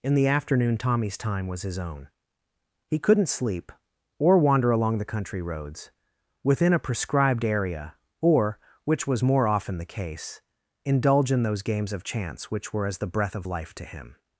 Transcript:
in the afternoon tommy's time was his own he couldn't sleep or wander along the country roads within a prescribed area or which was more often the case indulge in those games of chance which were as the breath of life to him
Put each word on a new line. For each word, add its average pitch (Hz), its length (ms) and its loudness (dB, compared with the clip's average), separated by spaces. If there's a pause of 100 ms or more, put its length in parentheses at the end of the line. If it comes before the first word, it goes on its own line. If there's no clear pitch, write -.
in 139 120 2
the 135 120 4
afternoon 127 500 2
tommy's 117 400 0
time 98 300 -2
was 90 140 -6
his 92 160 -6
own 78 300 -8 (840)
he 156 80 -2
couldn't 208 320 4
sleep 98 420 -4 (460)
or 180 220 6
wander 135 320 4
along 113 260 2
the 104 80 -4
country 101 380 -6
roads 78 480 -8 (520)
within 170 300 2
a 165 60 2
prescribed 131 680 0
area 92 480 -2 (260)
or 123 380 2 (260)
which 156 220 -2
was 127 180 0
more 131 240 2
often 101 320 -2
the 82 60 -6
case - 560 -10 (460)
indulge 139 480 4
in 123 100 2
those 104 180 0
games 104 300 -2
of 92 120 -6
chance 85 460 -6
which - 220 -6
were 101 140 -2
as 101 140 -6
the 101 80 -4
breath 104 280 -2
of 92 140 -6
life 85 300 -8
to - 100 -12
him 60 300 -16 (240)